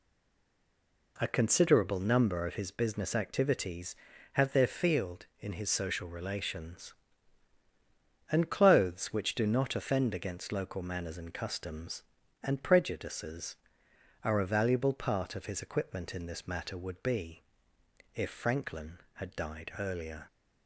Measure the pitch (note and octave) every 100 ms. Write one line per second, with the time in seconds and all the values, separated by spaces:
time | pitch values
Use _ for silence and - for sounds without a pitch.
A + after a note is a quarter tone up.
0 | _ _ _ _ _ _ _ _ _ _
1 | _ - A#2+ - A#2+ - E3+ C3+ F#2+ F#2+
2 | G2 B2 A2+ F2 F2 - F#2+ - A#2 G#2
3 | F#2+ A2+ G2 - C3+ C3+ F#2+ F2 F2 -
4 | - - - - C3+ C#3 B2+ - F3 D3
5 | F#2 F2 - _ G#2+ F2 G#2 - F#2+ -
6 | F2 E2+ F#2 G2+ - F2+ E2 F2 - -
7 | _ _ _ _ _ _ _ _ _ _
8 | _ _ - D#3+ D#3+ - G3 D3 F#2 F2
9 | - G#2+ - - G#2+ A#2+ C3+ G#2+ - C3+
10 | B2+ F#2 F#2 F2+ - G2+ F#2 G2 F2+ F2+
11 | E2+ F2 E2+ - A2 - E2+ D#2 E2 -
12 | _ _ _ _ - C#3 - F#3 - E2
13 | - - D#2+ E2 - - _ _ _ _
14 | _ _ A#2+ G#2+ F#2 G#2+ A#2 B2+ C#3 C3
15 | - G2+ F2+ F#2+ - G2+ - D3+ - F#2+
16 | E2+ F2+ E2+ E2 - F2+ - F2+ F#2 F2+
17 | B2+ A#2 E2+ E2 _ _ _ _ _ _
18 | - - G2 - A#2 C3+ - D#2+ D#2 E2
19 | _ - F#2 - D#2+ D#2 D#2+ - G2 F2+
20 | D#2+ D#2 D#2 _ _ _